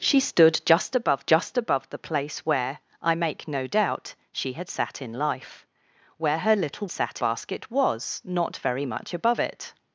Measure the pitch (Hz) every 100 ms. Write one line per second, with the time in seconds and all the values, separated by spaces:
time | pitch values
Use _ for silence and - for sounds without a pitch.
0 | - 269 - - 160 160 - 170 - 247
1 | 170 139 - 160 - 254 220 135 - 139
2 | - 156 147 - - 139 127 143 _ _
3 | 165 165 165 - - 143 131 208 170 -
4 | - - _ - 131 131 147 - 120 -
5 | 123 117 151 123 - - _ _ _ _
6 | _ _ 160 160 196 214 151 - 196 -
7 | 123 - 120 117 - 190 - 254 214 117
8 | - - - 180 170 - 131 127 139 113
9 | - 170 233 240 131 - - _ _